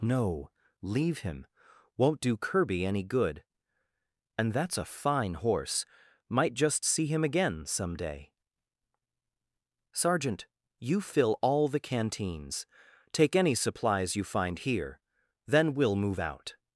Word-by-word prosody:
"No, 110 Hz, -, 0 dB, 0.3 s
leave 140 Hz, -, -1 dB
him. 70 Hz, -9 st, -8 dB, 0.5 s
Won't 135 Hz, +4 st, +3 dB
do 120 Hz, -3 st, +1 dB
Kirby 105 Hz, -, +1 dB
any 100 Hz, 0 st, -1 dB
good 95 Hz, -, -1 dB, 0.9 s
and 110 Hz, 0 st, +1 dB
that's 165 Hz, +8 st, -1 dB
a -, -, -4 dB
fine 135 Hz, -11 st, -1 dB
horse, 80 Hz, -, 0 dB, 0.4 s
might -, -, +2 dB
just 150 Hz, +4 st, +2 dB
see 160 Hz, -1 st, +4 dB
him 160 Hz, +1 st, +1 dB
again 155 Hz, -, 0 dB
some 85 Hz, +1 st, -2 dB
day. 75 Hz, 0 st, -8 dB, 1.6 s
Sergeant, 155 Hz, -, +1 dB, 0.3 s
you 160 Hz, +12 st, 0 dB
fill 145 Hz, -, +2 dB
all 145 Hz, +3 st, +4 dB
the 150 Hz, +1 st, -2 dB
canteens; 100 Hz, -, -4 dB, 0.5 s
take 155 Hz, +1 st, +4 dB
any 180 Hz, -6 st, +5 dB
supplies 100 Hz, -5 st, +1 dB
you 100 Hz, -, -1 dB
find 90 Hz, -2 st, -2 dB
here. 115 Hz, -, -3 dB, 0.4 s
Then 155 Hz, 0 st, +5 dB
we'll 135 Hz, -8 st, +2 dB
move 100 Hz, -1 st, -1 dB
out." 80 Hz, -7 st, -6 dB
115 Hz, 130 wpm, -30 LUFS, 95-150 Hz, 1.6 s, any